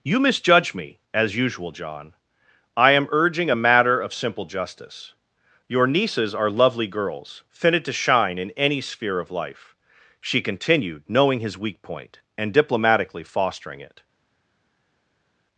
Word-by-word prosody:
"You -, -, 0 dB
misjudge 175 Hz, -10 st, +4 dB
me, 85 Hz, -7 st, -12 dB, 0.2 s
as 110 Hz, -2 st, 0 dB
usual, 115 Hz, -9 st, -3 dB
John. 75 Hz, 0 st, -13 dB, 0.6 s
I 135 Hz, -, +7 dB
am 140 Hz, 0 st, +3 dB
urging 170 Hz, +2 st, +1 dB
a 115 Hz, -, +1 dB
matter 120 Hz, +1 st, +5 dB
of -, -, -7 dB
simple -, -, -6 dB
justice. -, -, -11 dB, 0.6 s
Your 125 Hz, +1 st, +2 dB
nieces 135 Hz, -, -1 dB
are 105 Hz, -1 st, -1 dB
lovely 115 Hz, +1 st, +2 dB
girls, 105 Hz, 0 st, -8 dB
fitted 170 Hz, -1 st, +1 dB
to 135 Hz, -, -6 dB
shine 90 Hz, -6 st, +2 dB
in 90 Hz, +2 st, -7 dB
any 140 Hz, 0 st, 0 dB
sphere 100 Hz, -7 st, -6 dB
of 85 Hz, -, -12 dB
life," -, -, -10 dB, 0.4 s
she -, -, -1 dB
continued, 90 Hz, -, -1 dB
knowing 130 Hz, +2 st, +2 dB
his 105 Hz, -4 st, -8 dB
weak 105 Hz, -3 st, -8 dB
point -, -, -14 dB, 0.2 s
and 105 Hz, -1 st, -5 dB
diplomatically 115 Hz, -7 st, +2 dB
fostering -, -, -6 dB
it. -, -, -23 dB
120 Hz, 145 wpm, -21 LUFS, 100-140 Hz, 0.6 s, I